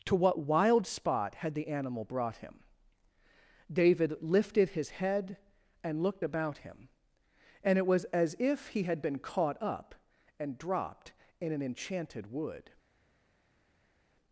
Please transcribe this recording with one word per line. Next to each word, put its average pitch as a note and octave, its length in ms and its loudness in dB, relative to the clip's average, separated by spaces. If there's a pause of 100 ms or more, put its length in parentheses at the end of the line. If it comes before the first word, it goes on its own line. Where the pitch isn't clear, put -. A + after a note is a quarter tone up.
To G3+ 100 4
what F3+ 240 4
wild F3+ 480 4
spot A2+ 480 -2
had D#3+ 180 -6
the D3+ 140 -4
animal C3+ 360 -4
brought B2 340 -4
him? - 260 -18 (1080)
David E3 500 4
lifted F#3+ 480 4
his D3+ 220 -4
head F#3+ 460 -4 (460)
and D#3+ 200 -2
looked F#3+ 220 -2
about D#3 340 -4
him, - 300 -18 (760)
and F#3+ 160 4
it F#3 80 2
was F#3 200 4
as E3+ 320 2
if C4+ 300 0
he G3+ 160 -2
had E3 180 -2
been C#3 160 -2
caught D3+ 440 -2
up B2+ 320 -6 (440)
and C#3+ 200 -6
dropped E3 540 -6 (280)
in E3 120 -4
an D3 100 -4
enchanted B2+ 680 -8
wood. A#2+ 400 -8 (1600)